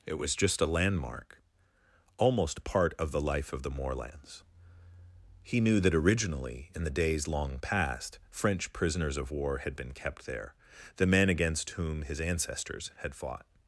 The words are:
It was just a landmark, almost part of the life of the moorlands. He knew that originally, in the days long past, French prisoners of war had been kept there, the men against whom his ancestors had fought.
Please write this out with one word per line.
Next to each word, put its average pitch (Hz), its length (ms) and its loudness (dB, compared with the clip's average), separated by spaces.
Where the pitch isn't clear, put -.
It 80 100 -4
was 73 200 -2
just - 260 2
a 82 40 4
landmark, 82 760 -2
almost 113 460 2
part 87 320 2
of 78 160 -4
the 73 100 0
life 71 320 -2
of 65 80 -8
the 67 80 -6
moorlands. 65 720 -8
He - 180 0
knew 110 180 6
that 92 140 6
originally, 76 800 0
in 82 120 -4
the 78 40 0
days 80 380 0
long 71 340 -2
past, 73 580 -2
French 98 400 -2
prisoners 80 460 0
of 69 160 -6
war 71 260 -2
had - 160 -6
been 65 180 -10
kept - 320 -8
there, 57 300 -10
the 95 100 4
men 95 220 6
against 82 420 0
whom 78 320 -4
his 73 180 -6
ancestors - 760 -4
had 71 140 -6
fought. - 360 -8